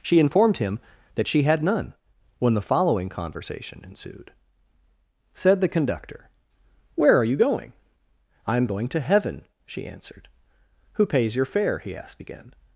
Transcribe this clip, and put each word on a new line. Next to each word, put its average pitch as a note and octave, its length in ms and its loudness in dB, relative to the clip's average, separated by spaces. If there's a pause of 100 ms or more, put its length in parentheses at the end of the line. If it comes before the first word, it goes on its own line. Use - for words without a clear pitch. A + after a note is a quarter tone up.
She - 180 4
informed F#3 380 4
him G#2 220 -2 (360)
that A2+ 120 -2
she D3 160 2
had D3+ 200 2
none, F3 300 -2 (460)
when B2 140 2
the G#2+ 80 0
following C3 480 0
conversation - 760 -10
ensued. - 480 -14 (1000)
Said F#3+ 280 2
the F#3 60 2
conductor: - 640 -4 (680)
"Where D4 220 6
are A#2+ 80 4
you A#2+ 120 0
going?" A3+ 380 0 (720)
"I A2+ 100 0
am B2 100 2
going G#2 220 -4
to E3 120 -2
heaven," B2+ 420 0 (220)
she - 220 -10
answered. - 420 -16 (640)
"Who G#3+ 120 2
pays A#2 300 0
your C3 100 0
fare?" F3 340 -2
he F2+ 160 -10
asked - 280 -16
again. - 340 -16 (200)